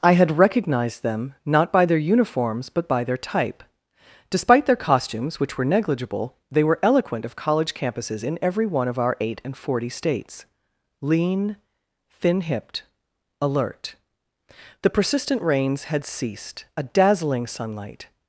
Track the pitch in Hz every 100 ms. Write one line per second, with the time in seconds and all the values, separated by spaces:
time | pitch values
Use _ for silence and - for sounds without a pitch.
0 | 175 180 170 156 190 247 180 127 120 -
1 | 117 110 131 - 147 151 165 190 175 160
2 | 151 233 226 - 120 110 123 - 170 127
3 | 120 127 - 196 117 - - _ _ _
4 | _ - _ 185 - 254 285 247 - 131
5 | - 110 135 - 139 - 131 196 196 127
6 | 123 101 117 _ _ 151 156 160 208 269
7 | - 113 127 - - 156 160 - 131 117
8 | - 110 117 170 180 190 220 151 123 123
9 | 120 - 110 110 135 135 - 123 120 -
10 | 170 127 - - - _ _ _ _ _
11 | 143 165 175 190 208 208 _ _ _ _
12 | _ _ 175 185 165 117 _ - _ _
13 | _ _ _ _ 143 139 110 - - -
14 | _ _ _ _ _ - - _ 180 -
15 | 196 277 - 262 170 139 135 139 - 151
16 | - - 120 101 - - - - 139 196
17 | 190 196 156 127 120 - 113 107 101 -
18 | - _